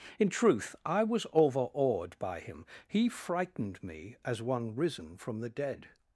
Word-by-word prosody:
In 215 -2 +6
truth, 225 +5 +3
I 210 +2 +3
was 225 -2 0
overawed 135 -3 +3
by - - -5
him; - - -14 0.2
he 225 +4 +3
frightened 175 - -4
me 95 +5 -12
as 120 -3 -2
one 115 -2 -2
risen 125 - -2
from 110 +1 -7
the 120 - -5
dead. 135 +2 -5
130 Hz, 155 wpm, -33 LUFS, 115-180 Hz, 0.2 s, In